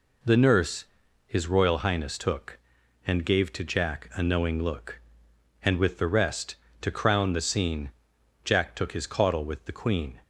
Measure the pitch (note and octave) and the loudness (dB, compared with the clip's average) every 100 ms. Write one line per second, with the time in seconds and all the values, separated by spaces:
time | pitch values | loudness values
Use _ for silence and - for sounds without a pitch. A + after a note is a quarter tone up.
0 | _ _ A#2 A#2 C3+ G#2 D#2+ - - _ | _ _ 2 6 8 6 2 -6 -14 _
1 | _ _ _ F#2+ E2 F#2 F#2 E2 G2 E2+ | _ _ _ -4 2 4 4 2 0 -2
2 | C#2+ - - D2 - - _ _ _ _ | -4 -4 -4 -4 -8 -20 _ _ _ _
3 | - F2+ E2 F#2+ F#2 - E2 F#2+ E2+ D2 | -2 -2 2 0 0 -4 -4 -2 -2 -6
4 | - - F2 F2 E2+ D#2+ E2+ D2 - - | -10 -4 0 0 0 -2 -4 -6 -12 -18
5 | _ _ _ _ _ _ G2+ F2+ F#2 - | _ _ _ _ _ _ -2 2 0 0
6 | F2 G#2+ F2+ - - - _ _ F#2+ - | 0 2 0 -2 -12 -14 _ _ -8 -2
7 | A2+ G2+ F#2+ E2+ - G#2 F2 D#2 C#2+ _ | 0 2 0 -2 -2 -2 -2 -4 -8 _
8 | _ _ _ _ - G2 F2 - F2+ E2+ | _ _ _ _ 0 0 0 -6 -6 -6
9 | - - G2 E2 D2+ D2+ - - A#2 F#2 | -6 2 2 2 -4 -8 -10 -6 -2 -2
10 | C#2+ A#1+ | -4 -10